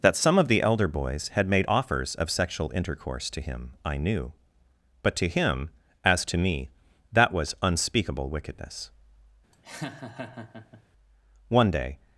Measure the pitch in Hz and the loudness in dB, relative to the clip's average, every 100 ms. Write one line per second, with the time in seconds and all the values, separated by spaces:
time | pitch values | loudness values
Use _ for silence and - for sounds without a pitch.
0 | 98 - 160 190 147 110 107 113 92 73 | 4 6 4 4 4 4 4 2 0 0
1 | 65 73 - - 95 98 95 113 - 65 | -4 -6 -4 -2 2 2 2 0 0 -4
2 | 65 - 82 - 87 - 78 - 85 76 | -4 -4 -4 -2 -2 -2 -4 -2 -4 -6
3 | - 65 - - 69 62 62 - 78 69 | -8 -8 -8 -8 -8 -10 -12 -10 -6 -2
4 | 82 104 62 - _ _ _ _ _ _ | -2 -2 -6 -12 _ _ _ _ _ _
5 | 107 - 87 175 151 65 71 _ _ _ | -2 0 -2 0 0 0 -6 _ _ _
6 | 92 90 - 90 92 76 65 _ _ _ | 2 2 0 0 0 -2 -8 _ _ _
7 | _ 110 117 90 82 - 95 85 - 113 | _ 4 4 2 -2 0 0 0 0 -2
8 | 85 69 67 76 - - - - - _ | -2 -4 -4 -6 -8 -14 -14 -14 -16 _
9 | - _ - _ _ _ - - 139 - | -20 _ -20 _ _ _ -20 -12 -12 -12
10 | 123 - 117 - 110 117 117 113 _ _ | -16 -12 -14 -14 -16 -18 -20 -20 _ _
11 | _ _ _ _ _ 120 107 78 64 67 | _ _ _ _ _ 6 6 2 -4 -10
12 | _ | _